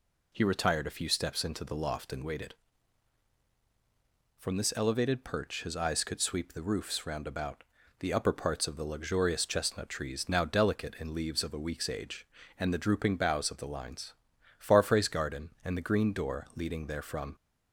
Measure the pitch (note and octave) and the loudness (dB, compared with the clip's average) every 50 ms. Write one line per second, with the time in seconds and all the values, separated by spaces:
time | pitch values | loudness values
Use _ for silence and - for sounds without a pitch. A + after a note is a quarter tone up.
0 | _ _ _ _ _ _ _ - A2+ G2 F#2 - - F#2+ E2+ D#2 D2 D2+ - - | _ _ _ _ _ _ _ 4 4 4 4 4 4 4 4 4 0 -4 -6 -4
1 | E2+ D#2 - - F2 D#2+ - - - E2 D#2 - D2+ C#2+ - D2+ D#2 D2 C2+ - | -2 -2 0 0 0 -2 -2 -2 -4 -4 -4 -6 -6 -6 -4 -2 0 -2 -2 -4
2 | - - C#2+ C2 C#2 D#2 D#2 D2 - - - _ _ _ _ _ _ _ _ _ | -4 -8 -8 -6 -4 -6 -6 -6 -8 -10 -12 _ _ _ _ _ _ _ _ _
3 | _ _ _ _ _ _ _ _ _ _ _ _ _ _ _ _ _ _ _ _ | _ _ _ _ _ _ _ _ _ _ _ _ _ _ _ _ _ _ _ _
4 | _ _ _ _ _ _ _ _ - F#2+ F#2+ G2 G#2+ - - A2+ G#2+ A2 A2+ B2 | _ _ _ _ _ _ _ _ -4 -2 -2 0 0 0 0 2 2 2 4 2
5 | A#2+ B2+ C3 B2+ _ - - D#2 C#2 - - - - F2 D#2+ E2+ E2+ E2 D2+ - | 2 2 0 -2 _ -6 -6 -6 -6 -6 -8 -8 -6 -6 -4 0 0 0 2 0
6 | - - F2+ - - - - F2+ E2 - - E2+ D#2 G2 G#2+ F#2 D#2+ - - - | -2 -2 -2 -2 -2 0 0 -2 -4 -4 -10 -6 -2 0 0 0 0 -2 -6 -4
7 | - E2+ D2+ D2+ D2 D2+ C#2 D#2 D2+ C#2+ C2+ _ - _ _ _ - _ _ _ | -4 -4 -6 -4 -6 -6 -4 -4 -4 -6 -6 _ -20 _ _ _ -20 _ _ _
8 | - F2+ E2 A2+ - G2+ - - - E2+ D#2 - - - D2 D2+ D#2 D2 D2+ D2+ | -2 0 0 2 2 2 0 2 0 0 0 0 -2 -4 -4 -4 -4 -4 -4 -6
9 | D#2+ - F#2+ F#2 F#2 F2 E2 D2+ - - - E2+ D#2+ - - - D#2+ - - - | -2 0 2 4 4 4 2 0 -2 0 -2 -2 -2 -2 -4 -4 -10 -8 -6 -6
10 | C#2+ C2 C2 C2+ - - F2+ F2+ E2+ D2+ - G#2 G#2+ G2+ - - - - - - | -6 -6 -4 -6 -2 2 2 2 2 4 4 4 4 4 4 0 -6 -10 -8 -8
11 | D#2+ D#2 D#2 E2 D#2+ D#2+ D2+ - - D#2+ D#2 D2+ D#2 E2 - - - - B1+ G1+ | -8 -4 -2 -2 -2 0 0 -2 -2 -2 -4 -4 -4 -4 -4 -2 -4 -4 -4 -4
12 | - - - - - _ _ - - - - - F#2 F#2 F2 E2 - G#2 G#2 G2 | -6 -8 -10 -12 -12 _ _ -20 -20 -20 -6 -2 0 0 0 2 4 2 2 4
13 | - G#2+ G2 E2+ F#2 E2 D#2 D2+ C#2+ - - - - C#2+ C#2+ C#2 C2 B1 - - | 4 2 2 4 2 2 2 2 0 -4 -4 -4 -8 -6 -6 -6 -8 -8 -10 -12
14 | - - - _ _ _ _ _ _ - - _ - - G#2 G#2 G2+ - A2+ G#2+ | -12 -14 -16 _ _ _ _ _ _ -20 -20 _ 4 8 8 8 8 8 4 4
15 | G2 - - E2 D#2 D2 C#2+ C#2+ D#2 E2 - _ - F#2 F2+ F2 D#2+ - G#2+ G#2 | 4 2 0 0 0 0 -2 -6 -10 -10 -14 _ -4 -2 -2 -2 0 2 2 4
16 | G#2+ G#2 F#2+ F#2+ D#2 C2+ C2+ C#2+ - - - - E2+ D#2+ E2 D#2+ D#2 D2 D2 D2 | 4 2 2 0 -2 -2 -2 -4 -6 -10 -8 -6 -4 -4 -4 -4 -4 -4 -6 -6
17 | - - - D#2 C#2+ C#2+ C#2 _ _ _ _ _ _ _ | -6 -6 -6 -6 -6 -6 -10 _ _ _ _ _ _ _